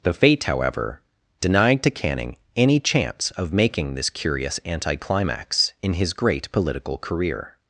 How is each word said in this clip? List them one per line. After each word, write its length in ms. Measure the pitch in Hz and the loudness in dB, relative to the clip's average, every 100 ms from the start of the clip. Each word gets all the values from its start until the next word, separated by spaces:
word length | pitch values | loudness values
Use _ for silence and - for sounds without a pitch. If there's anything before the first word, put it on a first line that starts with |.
The 100 | 90 | -2
fate, 320 | 85 143 147 | 4 4 4
however, 580 | - 65 65 58 55 - _ _ _ _ | 0 0 -2 -2 -6 -8 _ _ _ _
denied 400 | 92 98 113 135 | 2 4 4 4
to 60 | 143 | 0
Canning 460 | - 80 67 60 - _ - | 0 -4 -2 -6 -12 _ 2
any 240 | 127 147 | 4 4
chance 500 | - 143 - - - | 2 0 0 -4 -8
of 200 | - 87 | -4 -2
making 420 | 92 113 - 71 | 2 2 2 -4
this 160 | 65 64 | -4 -6
curious 500 | - 82 69 67 - | -4 -4 -2 -4 -6
anticlimax 1080 | 85 82 - 73 - 98 92 57 - - - _ | -6 -4 -4 -4 -2 -2 0 -4 -4 -2 -2 _
in 120 | 98 | -2
his 200 | 87 90 | 0 -2
great 360 | - 120 71 - | 0 0 0 -2
political 460 | 107 80 62 - 67 | -2 -2 -4 -6 -8
career. 580 | - 85 87 58 - _ | -6 -2 -2 -4 -10 _